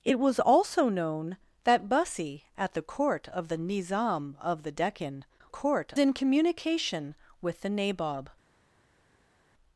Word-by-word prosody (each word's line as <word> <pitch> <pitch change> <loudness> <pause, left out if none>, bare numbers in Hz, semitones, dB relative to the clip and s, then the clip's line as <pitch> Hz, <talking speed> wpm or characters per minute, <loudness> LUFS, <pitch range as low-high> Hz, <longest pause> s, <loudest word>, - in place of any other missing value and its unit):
It 255 +2 +4
was 265 -1 +3
also 320 - +6
known 165 -2 -3 0.3
that 240 -3 +5
Bussy, 175 - -1
at 190 -2 -2
the 165 - -3
court 280 - -2
of 180 -2 -6
the 165 - -2
Nizam 185 -3 -2
of 170 -2 -3
the 155 - -7
Deccan, 150 -5 -4 0.2
court 280 +1 -2
in 275 -1 +5
communication 275 - +1 0.3
with 170 -1 -4
the 195 - -4
nabob. 175 -10 -3
195 Hz, 130 wpm, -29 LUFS, 160-270 Hz, 0.3 s, also